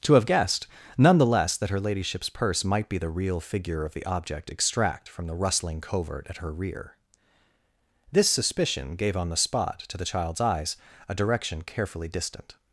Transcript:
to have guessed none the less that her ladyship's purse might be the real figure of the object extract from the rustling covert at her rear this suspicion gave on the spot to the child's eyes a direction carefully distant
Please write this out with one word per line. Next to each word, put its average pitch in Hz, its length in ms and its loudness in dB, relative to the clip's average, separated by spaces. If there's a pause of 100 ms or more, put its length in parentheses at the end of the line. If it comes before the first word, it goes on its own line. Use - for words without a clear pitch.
to - 120 6
have 113 120 8
guessed - 420 2 (300)
none 165 200 10
the 143 80 8
less 104 320 2
that 101 120 -4
her 98 100 0
ladyship's 98 500 -4
purse - 340 -2
might 101 260 0
be 98 80 -2
the 82 120 -2
real 90 300 -2
figure 85 460 -4
of 78 80 -8
the - 120 -8
object 80 440 -6
extract - 600 -2
from 87 200 -8
the 82 80 -6
rustling 87 460 -2
covert 80 480 -4
at - 80 -10
her 80 160 -8
rear 90 420 -8 (1160)
this 202 180 4
suspicion 82 680 0
gave 101 220 0
on 87 120 0
the 82 80 -2
spot - 440 0
to - 160 -12
the 90 80 -4
child's 82 360 -2
eyes 90 360 0 (300)
a - 80 -4
direction 101 480 0
carefully 82 460 -4
distant - 460 -8 (180)